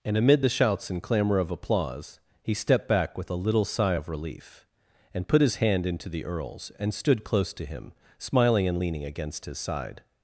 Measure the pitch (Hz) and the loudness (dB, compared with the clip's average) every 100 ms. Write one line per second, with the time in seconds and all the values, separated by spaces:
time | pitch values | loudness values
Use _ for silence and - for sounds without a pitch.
0 | 110 107 123 143 131 - 120 101 - 90 | 0 2 6 6 4 2 2 2 -4 -6
1 | - 110 104 98 85 87 - 104 73 64 | 0 2 4 2 0 -4 -2 0 0 -6
2 | - - _ _ - 107 - 127 - 101 | -14 -20 _ _ -6 -4 2 2 4 0
3 | 80 - 87 90 98 110 101 - 98 85 | 0 -6 -6 -2 2 2 0 0 0 0
4 | 80 78 80 - - - _ _ _ _ | -4 -6 -8 -10 -18 -20 _ _ _ _
5 | _ 92 90 156 139 - 113 95 90 85 | _ -8 2 4 4 4 2 2 0 -4
6 | 92 82 73 85 65 - - - 104 - | -6 -8 -6 -6 -6 -10 -16 -6 -6 -2
7 | - 120 - 104 95 - 76 71 50 - | 2 2 2 0 0 -6 -8 -8 -12 -20
8 | _ _ - 131 120 110 92 87 90 78 | _ _ -2 2 4 4 2 0 -2 -2
9 | 73 73 78 - - 69 - 73 57 - | -6 -6 -8 -8 -10 -10 -6 -6 -8 -12
10 | _ _ | _ _